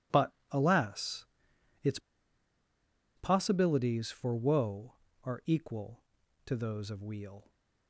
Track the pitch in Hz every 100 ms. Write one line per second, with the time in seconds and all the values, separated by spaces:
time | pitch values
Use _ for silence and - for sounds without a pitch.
0 | _ 143 131 _ _ 139 151 185 107 -
1 | - - - _ _ _ _ _ 143 -
2 | _ _ _ _ _ _ _ _ _ _
3 | _ _ - 190 - 185 180 143 120 113
4 | 113 - 123 117 123 151 110 101 120 _
5 | _ _ - 120 - 160 - 113 104 113
6 | _ _ _ _ - 123 113 107 104 101
7 | 104 104 101 98 _ _ _ _